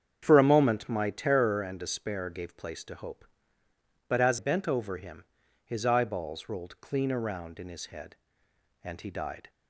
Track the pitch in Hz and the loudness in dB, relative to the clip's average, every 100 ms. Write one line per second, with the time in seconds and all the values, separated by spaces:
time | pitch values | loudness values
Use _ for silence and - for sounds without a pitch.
0 | _ _ - 147 139 147 135 107 - 110 | _ _ 8 8 10 6 6 2 -2 -2
1 | 104 - 151 139 117 104 95 92 87 - | -2 -2 0 2 2 0 -4 -8 -8 -8
2 | - 101 90 85 87 - 85 82 - 92 | -6 -6 -6 -8 -10 -10 -12 -10 -12 -10
3 | 87 - - _ _ _ _ _ _ _ | -10 -12 -20 _ _ _ _ _ _ _
4 | _ 123 123 113 135 180 185 127 104 90 | _ 2 2 2 -2 -2 0 -2 -2 -8
5 | 90 78 _ _ _ _ _ 117 120 120 | -10 -16 _ _ _ _ _ -2 2 2
6 | 117 98 78 80 - 101 90 - - 139 | 2 -4 -6 -10 -8 -10 -10 -16 -6 -2
7 | 135 127 113 92 82 82 90 85 - 78 | -2 -2 -4 -6 -8 -12 -12 -12 -12 -12
8 | 78 - _ _ _ _ _ _ 90 87 | -14 -18 _ _ _ _ _ _ -10 -8
9 | 107 90 73 71 - _ | -8 -6 -6 -8 -16 _